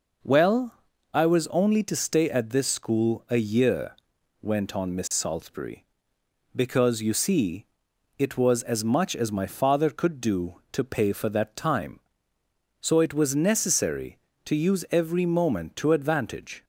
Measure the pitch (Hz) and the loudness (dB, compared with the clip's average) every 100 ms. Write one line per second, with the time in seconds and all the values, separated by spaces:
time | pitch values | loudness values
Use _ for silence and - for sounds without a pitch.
0 | _ _ - 143 175 240 240 _ _ _ | _ _ 2 4 4 2 -2 _ _ _
1 | _ 139 165 170 156 165 208 214 208 160 | _ 0 2 2 0 0 2 2 0 -4
2 | - 160 160 127 113 131 131 - - 113 | 0 0 2 -2 0 -2 -2 -6 -2 0
3 | 113 113 _ 120 104 110 127 85 60 - | 2 -2 _ 0 2 2 2 2 -6 -14
4 | _ _ _ _ 104 107 98 101 92 90 | _ _ _ _ -2 -2 -2 -4 -4 -4
5 | - - - 80 - - 60 57 _ _ | -4 -4 -4 -6 -8 -10 -10 -12 _ _
6 | _ _ _ _ _ - 127 135 123 113 | _ _ _ _ _ -4 0 2 2 2
7 | 110 104 - 185 98 90 _ _ _ _ | -2 0 2 2 0 -4 _ _ _ _
8 | _ - 135 - 123 120 - 117 110 139 | _ -4 -4 2 2 2 0 -2 0 0
9 | 190 - 110 101 95 - 135 143 156 - | 0 -2 -2 -2 -4 0 2 2 0 0
10 | 170 143 117 95 90 - _ - 127 - | -4 -2 -2 -2 -4 -10 _ -6 -4 0
11 | 101 98 110 104 107 - 160 127 71 - | 0 0 -2 -2 -4 -4 -4 -4 -6 -14
12 | _ _ _ _ _ _ _ _ - 160 | _ _ _ _ _ _ _ _ 2 2
13 | 160 147 143 139 180 220 196 - 87 69 | 2 2 0 2 2 0 0 0 0 -4
14 | 65 - _ _ - 151 170 190 - 170 | -8 -14 _ _ -4 0 2 0 0 0
15 | 160 175 175 170 170 98 82 - 151 160 | 0 0 0 2 0 -2 -6 -2 0 2
16 | 139 156 117 - - - | 2 -2 -4 -10 -12 -18